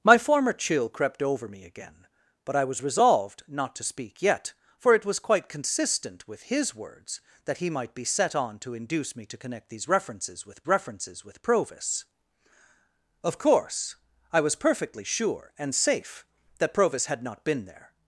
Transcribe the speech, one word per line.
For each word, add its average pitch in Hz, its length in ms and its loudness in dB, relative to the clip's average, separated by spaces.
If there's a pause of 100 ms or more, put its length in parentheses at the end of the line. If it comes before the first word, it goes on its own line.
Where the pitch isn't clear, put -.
My 233 140 10
former 269 360 2
chill 131 360 0
crept - 320 -2
over 139 260 -2
me 98 160 -16
again, - 440 -18 (360)
but 131 120 -4
I 139 80 4
was 131 180 -4
resolved 139 680 2
not 139 280 -6
to - 80 -12
speak - 380 -8
yet, 180 320 0 (260)
for 240 160 6
it 208 100 -2
was 196 140 -2
quite - 300 0
consistent - 760 -4
with 107 160 -16
his 277 300 -2
words - 480 -12 (240)
that 143 140 -4
he 180 100 -2
might 131 240 -4
be 127 100 -10
set 170 320 0
on 117 240 -2
to 123 140 -10
induce 120 420 -4
me 110 120 -14
to 117 100 -16
connect 123 320 -12
these 110 180 -10
references 127 560 -2
with - 220 -20
references 123 560 -2
with - 220 -20
Provis. - 600 -2 (1200)
Of 170 140 -2
course, - 580 2 (340)
I 165 80 4
was 147 160 2
perfectly 170 480 -2
sure 151 560 -4
and 139 160 -4
safe - 500 -2 (340)
that 156 140 0
Provis 160 340 2
had 127 160 -4
not 117 200 -10
been 139 220 -2
there. - 280 -20 (160)